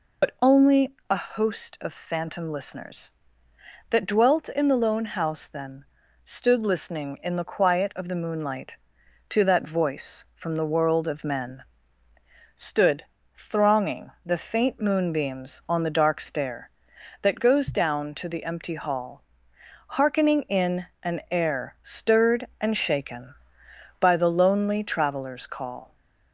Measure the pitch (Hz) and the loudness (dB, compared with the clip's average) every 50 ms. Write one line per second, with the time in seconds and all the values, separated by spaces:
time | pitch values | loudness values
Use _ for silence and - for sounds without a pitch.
0 | _ _ _ _ - - _ _ 247 262 269 277 269 277 277 277 269 262 _ _ | _ _ _ _ -4 -4 _ _ 4 6 8 8 8 6 6 4 4 0 _ _
1 | _ _ 196 180 - - - 214 220 220 208 - - - - _ - 170 - - | _ _ -4 -4 -4 -10 -4 -2 -2 -2 0 -2 -6 -6 -6 _ -10 -10 -10 -10
2 | - - 170 160 165 170 - 175 170 160 151 143 135 - - 131 - - - - | -8 -6 -4 -4 -4 -6 -6 -6 -6 -6 -4 -4 -4 -6 -6 -8 -10 -8 -8 -8
3 | - - _ _ _ _ _ _ _ _ _ _ - - - - _ _ - 226 | -8 -8 _ _ _ _ _ _ _ _ _ _ -20 -20 -20 -20 _ _ -2 0
4 | 214 - 202 214 233 254 302 320 - - - - 294 285 269 247 226 220 214 220 | 0 0 2 4 6 6 4 2 0 -4 -2 0 2 2 2 2 2 0 0 0
5 | 226 214 - 202 165 156 156 - - - - 147 139 135 135 135 - _ _ _ | -4 -4 -2 -2 -2 -2 0 -2 -4 -4 -6 -10 -10 -10 -14 -18 -20 _ _ _
6 | _ _ _ _ _ - - - - 247 247 233 214 208 185 156 - - 175 156 | _ _ _ _ _ -4 -4 0 2 2 2 2 2 0 0 0 -2 -6 -6 -6
7 | 143 143 143 - - 175 180 175 170 - - - 196 185 175 180 196 202 - - | -6 -8 -10 -6 -6 -4 -4 -4 -4 -6 -2 2 2 4 4 2 0 -2 -4 -8
8 | 180 175 180 175 165 165 165 160 156 139 131 131 139 - - _ _ _ _ _ | -8 -6 -4 -4 -4 -4 -4 -4 -4 -6 -6 -8 -10 -14 -18 _ _ _ _ _
9 | _ - _ _ _ _ - 214 196 185 185 - - 156 156 165 160 143 135 - | _ -20 _ _ _ _ 0 2 4 4 4 2 2 0 0 0 0 0 0 -4
10 | - - - - - _ _ - - 165 160 156 160 151 156 165 165 160 160 165 | -4 -4 -4 -6 -10 _ _ -10 -6 -4 -2 -2 -2 0 0 2 2 2 2 2
11 | 156 165 147 151 - 151 143 131 127 123 131 135 - _ _ _ _ _ _ _ | 0 -2 -6 -4 -4 -4 -4 -4 -4 -8 -10 -16 -20 _ _ _ _ _ _ _
12 | _ _ _ _ _ _ _ - - _ _ - - - - 220 196 165 143 147 | _ _ _ _ _ _ _ -20 -20 _ _ -4 -4 0 4 4 4 4 4 0
13 | - _ _ _ _ _ _ - - - - 208 208 208 214 220 202 170 - - | -8 _ _ _ _ _ _ -20 -12 -4 0 2 4 4 4 4 2 0 -4 -6
14 | - - _ _ _ 170 175 165 - - - 226 240 262 - - 214 202 196 190 | -10 -18 _ _ _ -4 -4 -4 -2 -4 -2 0 0 0 -2 -2 -2 0 0 0
15 | 185 175 156 160 143 135 131 131 131 - - - _ - 170 170 165 160 151 165 | 0 0 -2 -2 -2 -4 -6 -8 -8 -8 -8 -8 _ -2 -2 0 0 0 2 2
16 | 151 156 151 - - - - 156 139 127 120 - - - _ _ _ _ _ - | 2 2 2 0 -4 -2 -2 -2 -4 -4 -6 -10 -14 -20 _ _ _ _ _ -20
17 | - - - _ - 202 - 208 - 240 269 294 269 - - 214 175 156 147 147 | -20 -20 -20 _ -2 -2 0 2 4 4 4 4 2 0 0 0 0 0 0 -2
18 | 147 151 147 - - 170 170 165 - 165 170 165 - - 165 151 - 151 139 131 | -4 -6 -8 -8 -8 -6 -6 -6 -6 -6 -6 -6 -6 -8 -8 -6 -4 -4 -4 -4
19 | 123 127 123 - _ _ _ _ _ _ _ _ - - - - _ _ - - | -6 -10 -16 -20 _ _ _ _ _ _ _ _ -20 -20 -20 -20 _ _ 0 2
20 | 285 302 - 311 311 302 302 294 - - 202 190 180 180 180 180 175 - _ _ | 2 2 4 2 4 4 4 2 0 0 0 0 2 0 0 -4 -6 -10 _ _
21 | - 175 170 - - _ 180 175 165 160 143 127 117 - - _ _ - - - | -6 -6 -6 -6 -6 _ -2 0 0 0 -2 -2 -6 -8 -14 _ _ -4 -4 -2
22 | - - 220 220 226 233 233 233 240 - _ _ 220 220 220 - - - 156 139 | 2 4 4 4 4 2 2 -2 -4 -12 _ _ -4 -2 -2 -2 0 0 -2 -2
23 | 139 - 123 120 127 127 - _ _ _ _ _ - - - - - - _ _ | -2 -8 -14 -14 -14 -18 -20 _ _ _ _ _ -20 -20 -20 -20 -20 -20 _ _
24 | - 180 175 165 175 170 170 175 180 190 196 202 202 202 208 214 214 214 - 170 | 4 4 4 4 2 2 4 4 4 4 4 2 0 0 -2 -2 -4 -4 0 0
25 | 151 143 139 139 131 131 127 120 - - - - 135 123 123 127 - - _ _ | 0 0 0 -4 -8 -8 -8 -10 -10 -10 -8 -8 -8 -8 -8 -12 -14 -18 _ _
26 | _ _ _ _ _ _ | _ _ _ _ _ _